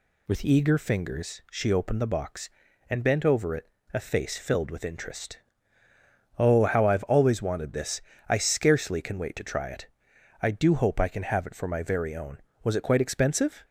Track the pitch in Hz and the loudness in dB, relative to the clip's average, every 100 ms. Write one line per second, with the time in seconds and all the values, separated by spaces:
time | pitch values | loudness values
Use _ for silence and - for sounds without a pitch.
0 | _ _ - 98 - 143 143 151 - 101 | _ _ -6 -2 4 4 4 0 0 -2
1 | 82 143 - - _ - 113 95 - 107 | -2 -6 -10 -12 _ -6 0 0 0 -2
2 | 113 85 69 - - _ _ _ _ 120 | 0 -2 -4 -12 -16 _ _ _ _ -2
3 | 127 147 156 127 87 80 _ _ _ 107 | 0 2 2 2 0 -6 _ _ _ -8
4 | - 98 65 - - 95 76 82 85 85 | -2 -2 -2 -10 -2 -2 -2 -6 -8 -8
5 | - - - - _ _ _ _ _ _ | -12 -12 -16 -18 _ _ _ _ _ _
6 | _ _ _ - 120 117 107 117 107 98 | _ _ _ 0 4 6 4 4 4 2
7 | - 139 135 117 95 90 76 73 71 - | 2 4 4 2 -2 -4 -6 -6 -6 -10
8 | - - - 110 - - 156 151 - 87 | -12 -20 -4 -2 0 2 4 4 2 -6
9 | - 98 82 - - - 67 64 - _ | -6 -6 -6 -8 -6 -6 -6 -12 -16 _
10 | _ _ _ _ 110 107 160 147 110 - | _ _ _ _ -4 2 2 4 2 2
11 | 92 101 95 98 87 - 90 85 85 92 | -2 -2 -2 -2 -4 -8 -6 -4 -2 -2
12 | 80 80 71 71 _ _ 120 107 - 127 | -2 -6 -10 -12 _ _ -2 -2 2 2
13 | 127 - 131 - 294 - _ | 2 0 0 2 -2 -2 _